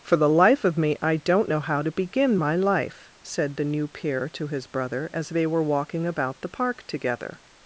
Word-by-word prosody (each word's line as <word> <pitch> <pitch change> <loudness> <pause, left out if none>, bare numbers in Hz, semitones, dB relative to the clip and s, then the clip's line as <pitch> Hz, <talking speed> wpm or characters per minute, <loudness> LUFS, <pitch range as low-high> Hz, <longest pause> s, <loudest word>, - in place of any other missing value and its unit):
"For 175 - +3
the 150 -3 +4
life 185 - +6
of 175 -3 +2
me, 150 -2 +2
I 160 +1 +2
don't 180 +7 +2
know 155 0 +1
how 145 -1 -1
to 160 - -2
begin 195 - +1
my 155 -2 +1
life," 190 -1 0
said 145 -4 -3
the 150 - -1
new 150 0 -2
peer 140 -3 -4
to 155 -1 -7
his 140 -3 -6
brother 130 +3 -4
as 165 0 -5
they 165 -1 +1
were 160 0 +1
walking 150 +3 -1
about 135 -6 -3
the 180 - -5
park 250 +5 -3
together. - - -5
160 Hz, 220 wpm, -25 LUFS, 145-175 Hz, -, life